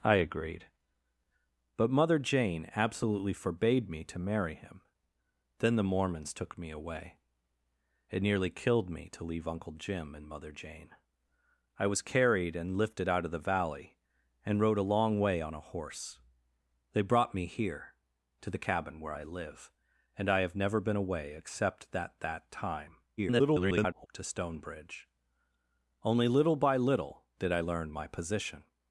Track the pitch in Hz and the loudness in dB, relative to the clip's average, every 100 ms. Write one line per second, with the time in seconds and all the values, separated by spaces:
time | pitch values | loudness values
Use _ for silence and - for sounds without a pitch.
0 | 107 101 80 - 80 85 - _ _ _ | 6 6 4 -2 -6 -8 -14 _ _ _
1 | _ _ _ _ _ _ _ - 117 131 | _ _ _ _ _ _ _ 0 4 4
2 | 160 160 127 135 110 82 80 110 110 - | 4 4 4 2 2 -2 -4 0 0 2
3 | 117 101 98 90 92 85 113 131 98 78 | 0 0 0 -2 -4 2 2 2 0 -8
4 | 78 90 92 107 85 78 - - _ _ | -8 -6 -2 0 -2 -6 -16 -20 _ _
5 | _ _ _ _ _ _ 113 117 98 92 | _ _ _ _ _ _ 2 4 4 2
6 | 95 82 73 - - - 82 78 80 80 | 0 -2 -8 -8 -10 -8 -10 -8 -8 -8
7 | - _ _ _ _ _ _ _ _ _ | -10 _ _ _ _ _ _ _ _ _
8 | _ 104 104 101 92 - 123 117 90 80 | _ -2 2 2 0 0 2 2 0 -10
9 | 80 - 85 82 80 82 82 78 - 92 | -12 -10 -6 -4 -4 -6 -10 -12 -6 -6
10 | 76 76 76 76 78 76 78 80 - - | -8 -14 -14 -12 -12 -14 -16 -16 -20 -20
11 | _ _ _ _ _ _ _ - 101 101 | _ _ _ _ _ _ _ -2 0 0
12 | - 131 123 104 87 85 87 92 107 - | 0 4 4 4 0 -4 -4 0 -2 0
13 | 92 90 82 82 78 95 85 69 - _ | 0 0 0 -4 0 0 0 -4 -14 _
14 | _ _ _ _ - 104 110 104 98 104 | _ _ _ _ -2 4 4 4 4 4
15 | 110 104 101 87 78 78 - 87 76 - | 4 4 2 2 -2 -8 -10 -10 -10 -12
16 | - - _ _ _ _ _ _ _ 110 | -14 -16 _ _ _ _ _ _ _ -2
17 | 98 120 117 95 87 - 104 71 - _ | 4 4 4 -2 -4 -2 -4 -4 -12 _
18 | _ _ _ _ - 90 - 90 76 78 | _ _ _ _ -8 -4 0 0 -2 -10
19 | 78 76 76 87 80 78 - _ _ _ | -10 -8 -8 -10 -10 -12 -20 _ _ _
20 | _ - 101 95 92 95 98 107 101 104 | _ -2 2 4 2 0 0 2 2 0
21 | 92 85 73 76 - - 98 - - 92 | 0 -2 -4 -12 -12 0 0 0 -8 -6
22 | 85 _ 82 82 _ - 95 76 76 - | -6 _ -6 -6 _ -6 -4 -4 -8 -20
23 | _ - 92 120 143 156 190 175 107 - | _ -4 2 4 4 4 2 2 0 -2
24 | - - - - 87 78 78 78 78 - | -16 -12 -8 -6 -6 -6 -10 -14 -14 -18
25 | - _ _ _ _ _ _ _ _ _ | -20 _ _ _ _ _ _ _ _ _
26 | 113 117 120 131 156 151 143 131 123 123 | 2 4 6 6 4 4 4 4 4 2
27 | 71 - _ _ 92 87 85 85 80 76 | 0 -10 _ _ 0 2 2 -2 -4 -6
28 | 82 - 87 104 - - _ _ _ | -8 -8 -2 -2 -4 -10 _ _ _